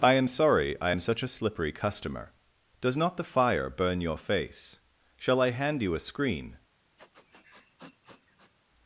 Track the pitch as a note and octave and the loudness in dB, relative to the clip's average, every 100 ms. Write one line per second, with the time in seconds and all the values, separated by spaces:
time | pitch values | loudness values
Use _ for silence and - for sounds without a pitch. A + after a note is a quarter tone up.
0 | B2+ C3 B2+ - D#3 G2+ C#2+ D2 F2 F2+ | 6 4 4 4 4 4 2 0 0 0
1 | - A2+ B2+ - A2 - D#2 - G#2 - | 0 0 -2 -2 -2 -2 -4 -2 -4 -2
2 | D#2 B1+ - _ _ _ _ _ B2+ C3+ | -6 -8 -14 _ _ _ _ _ -2 0
3 | E3+ - - C3 B2 E2+ C2+ C2+ F2+ F2+ | -2 -2 -2 2 2 2 -2 0 0 0
4 | E2+ D2+ - G2 C#2+ - - - _ _ | -2 -4 -2 -2 -2 -6 -8 -8 _ _
5 | _ _ - B2+ B2+ A#2+ C#3+ D3+ G2 D#2 | _ _ 0 2 2 0 -2 0 0 0
6 | - - C#3 D#2 A#1+ B1 _ _ _ _ | -4 -2 -2 -2 -8 -16 _ _ _ _
7 | - - _ - _ - _ _ - _ | -20 -20 _ -20 _ -20 _ _ -20 _
8 | - - _ _ - _ _ _ | -20 -20 _ _ -20 _ _ _